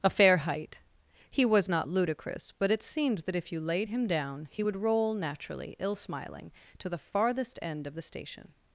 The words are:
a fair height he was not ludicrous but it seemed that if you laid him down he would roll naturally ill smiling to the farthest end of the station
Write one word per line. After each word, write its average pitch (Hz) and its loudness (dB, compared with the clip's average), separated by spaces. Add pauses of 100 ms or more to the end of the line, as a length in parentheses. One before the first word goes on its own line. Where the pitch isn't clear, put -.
a 190 8
fair 185 8
height 151 -4 (500)
he 262 4
was 208 6
not 170 2
ludicrous 170 -2
but 196 2
it 220 2
seemed 277 0
that 175 -6
if 175 -4
you 165 -6
laid 175 -2
him 233 -2
down 147 -2
he 214 -4
would 208 0
roll 220 2
naturally 147 -6
ill 196 0
smiling - -8 (260)
to 180 -8
the 165 -4
farthest 240 0
end 151 -6
of 147 -10
the 160 -6
station - -12 (240)